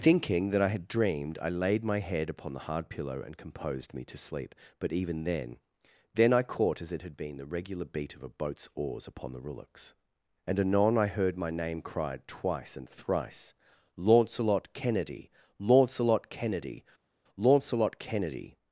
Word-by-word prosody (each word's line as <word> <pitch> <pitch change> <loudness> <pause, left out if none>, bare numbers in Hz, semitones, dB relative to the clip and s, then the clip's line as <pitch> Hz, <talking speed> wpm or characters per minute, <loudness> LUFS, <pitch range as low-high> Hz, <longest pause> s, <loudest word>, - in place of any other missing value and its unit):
Thinking 155 - +5
that 100 0 +4
I 100 - +5
had 95 -4 -4
dreamed, 80 -10 0
I 80 - 0
laid 95 +5 +1
my 105 -2 +1
head 85 -5 -2
upon - - -10
the 70 - -10
hard 80 0 -4
pillow 70 -2 -6
and - - -12
composed 65 -1 -7
me 65 - -9
to - - -10
sleep, - - -4 0.2
but - - -3
even 85 -3 -2
then 75 -9 -3 0.6
then 115 +2 +7
I 125 0 +6
caught - - 0
as 85 +1 -7
it 85 - -5
had 85 -6 -12
been 75 -1 -8
the 70 - -10
regular 85 +3 -6
beat 75 -1 -6
of - - -21
a 65 - -9
boat's 75 +3 -6
oars - - -5
upon 65 0 -11
the 60 - -11
rullocks. 75 +2 -10 0.5
And 95 +1 0
anon 100 +3 +5
I 105 -1 +5
heard 95 -3 0
my 85 -3 -3
name 80 0 -3
cried 70 -7 -5
twice - - -3
and 65 -2 -12
thrice, - - -3 0.4
'Launcelot 110 +1 +5
Kennedy! 125 -6 -3 0.3
Launcelot 120 0 +5
Kennedy! - - -5 0.5
Launcelot 120 -1 +5
Kennedy! 90 -11 -5
90 Hz, 175 wpm, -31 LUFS, 80-110 Hz, 0.6 s, then